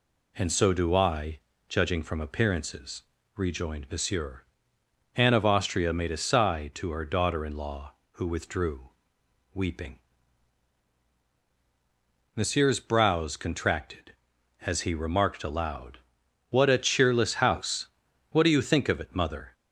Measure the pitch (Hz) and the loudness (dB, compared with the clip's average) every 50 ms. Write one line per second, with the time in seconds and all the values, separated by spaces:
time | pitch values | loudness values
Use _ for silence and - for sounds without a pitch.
0 | _ _ _ _ _ _ _ - 98 85 - - 113 95 92 87 87 85 87 95 | _ _ _ _ _ _ _ -4 -2 -2 2 2 2 2 4 2 0 2 4 4
1 | 95 90 80 76 76 78 78 - _ _ _ _ _ _ - 101 87 - 90 82 | 4 2 0 -2 -6 -8 -10 -12 _ _ _ _ _ _ 0 0 0 0 0 -4
2 | 78 - 87 80 78 76 - - 113 107 92 80 73 - - 62 67 - - - | -4 -6 -6 -6 -6 -6 -2 0 0 0 0 -2 -4 -8 -14 -14 -14 -14 -14 -16
3 | _ _ _ _ _ _ _ - 98 90 82 - 90 80 78 73 71 69 95 85 | _ _ _ _ _ _ _ -4 -4 -4 -2 -4 -6 -6 -6 -8 -8 -8 -8 -6
4 | - - 101 87 76 69 65 - _ _ _ _ _ _ _ _ _ _ _ _ | -4 -4 -4 -4 -4 -6 -12 -16 _ _ _ _ _ _ _ _ _ _ _ _
5 | _ _ _ - 123 123 120 113 98 107 101 98 92 - - 98 85 85 82 87 | _ _ _ 4 4 6 6 6 4 4 4 4 0 0 -2 0 0 0 0 -2
6 | 85 82 80 76 - - - 123 110 98 85 78 73 71 _ - - 85 78 78 | -2 -4 -4 -6 -2 0 2 2 2 2 0 -4 -8 -10 _ -8 -6 -6 -4 -6
7 | 78 76 - 90 90 87 82 78 78 76 76 73 73 73 71 71 73 71 _ _ | -6 -2 -2 0 0 0 0 -2 -6 -6 -6 -8 -8 -8 -8 -10 -14 -16 _ _
8 | _ _ _ - 92 85 85 82 - _ - 95 90 80 71 67 65 - _ _ | _ _ _ -6 -4 -4 -4 -6 -6 _ -4 -2 -2 -2 -4 -6 -14 -20 _ _
9 | _ _ _ _ _ _ _ _ _ _ _ 95 95 87 82 - 76 65 64 _ | _ _ _ _ _ _ _ _ _ _ _ -4 -4 -4 -4 -6 -12 -14 -14 _
10 | _ _ _ _ _ _ _ _ _ _ _ _ _ _ _ _ _ _ _ _ | _ _ _ _ _ _ _ _ _ _ _ _ _ _ _ _ _ _ _ _
11 | _ _ _ _ _ _ _ _ _ _ _ _ _ _ _ _ _ _ _ _ | _ _ _ _ _ _ _ _ _ _ _ _ _ _ _ _ _ _ _ _
12 | _ _ _ _ _ _ _ 113 107 - - 143 143 139 123 - _ _ 113 113 | _ _ _ _ _ _ _ -4 -2 0 2 4 4 4 2 0 _ _ 4 6
13 | 110 101 90 82 80 76 - - - 87 82 - - 101 85 76 - _ - - | 6 4 4 2 -2 -4 -8 -6 -6 -6 -6 0 0 0 0 0 -4 _ -20 -20
14 | _ - - _ _ _ _ _ _ _ _ _ - 98 87 - - 95 82 78 | _ -20 -20 _ _ _ _ _ _ _ _ _ -6 -4 -4 -2 -2 -2 -4 -2
15 | 80 82 85 98 101 92 - - - 78 76 82 82 78 73 69 67 69 - - | -4 -2 0 2 0 0 -2 -6 -8 -6 -4 -4 -4 -4 -6 -10 -12 -16 -20 -20
16 | _ _ _ _ _ _ _ _ _ _ 120 127 139 135 131 120 - - - - | _ _ _ _ _ _ _ _ _ _ 2 4 6 6 4 2 2 -2 2 4
17 | 131 127 123 120 110 - - - 131 117 87 - - - - - - _ _ _ | 4 4 4 2 2 0 0 2 2 2 2 0 -4 -8 -8 -8 -8 _ _ _
18 | _ _ _ _ _ _ - 156 160 165 151 139 113 - 160 147 - - 90 76 | _ _ _ _ _ _ 0 2 4 4 4 2 2 2 2 2 2 0 -2 -2
19 | - _ - 92 87 78 85 80 78 - _ _ _ _ | -4 _ -2 -2 -2 -2 -4 -10 -14 -16 _ _ _ _